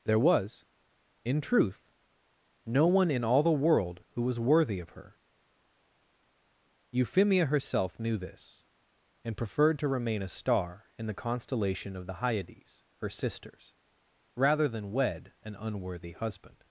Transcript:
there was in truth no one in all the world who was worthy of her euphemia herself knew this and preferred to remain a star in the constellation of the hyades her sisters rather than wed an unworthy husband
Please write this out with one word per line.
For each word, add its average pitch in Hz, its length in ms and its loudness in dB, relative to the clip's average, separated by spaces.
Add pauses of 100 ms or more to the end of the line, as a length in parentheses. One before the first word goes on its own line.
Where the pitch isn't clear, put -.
there 110 160 4
was 120 460 2 (580)
in 139 180 0
truth - 500 0 (720)
no 131 220 4
one 185 240 4
in 123 120 0
all 123 200 4
the 165 80 4
world 135 520 2 (100)
who 120 100 -2
was 120 160 -2
worthy 120 400 2
of 85 120 -12
her - 280 -20 (1700)
euphemia 185 540 2
herself 127 540 -2
knew 113 180 -2
this - 460 -12 (600)
and 113 140 -6
preferred 151 420 2
to 151 80 -2
remain 117 340 -2
a 95 60 -4
star 95 600 -2 (100)
in 117 80 -6
the 107 80 -4
constellation 104 800 -4
of 92 120 -8
the 92 80 -8
hyades 110 680 -6 (120)
her 107 140 -6
sisters - 680 -8 (600)
rather 147 320 2
than 107 240 -6
wed 98 420 -2 (100)
an 107 120 -10
unworthy 92 580 -6
husband - 440 -8 (120)